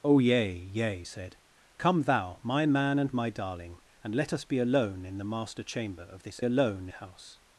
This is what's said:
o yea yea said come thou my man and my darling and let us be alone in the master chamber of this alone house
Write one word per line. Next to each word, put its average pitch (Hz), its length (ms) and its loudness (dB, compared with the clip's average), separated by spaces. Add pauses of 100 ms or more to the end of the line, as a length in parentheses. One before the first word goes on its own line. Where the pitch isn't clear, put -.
o 147 160 8
yea 120 320 4
yea 95 520 -4
said 92 340 -12 (400)
come 175 260 4
thou 101 380 0
my 135 240 0
man 139 320 4
and 139 160 0
my 117 160 0
darling 90 500 -8 (240)
and 107 120 -6
let 151 180 0
us 156 120 -4
be 131 140 0
alone 120 460 2
in 95 120 -8
the 101 80 -6
master 110 380 -6
chamber 98 400 -8
of 92 200 -18
this - 200 -12
alone 117 480 0
house - 480 -18 (200)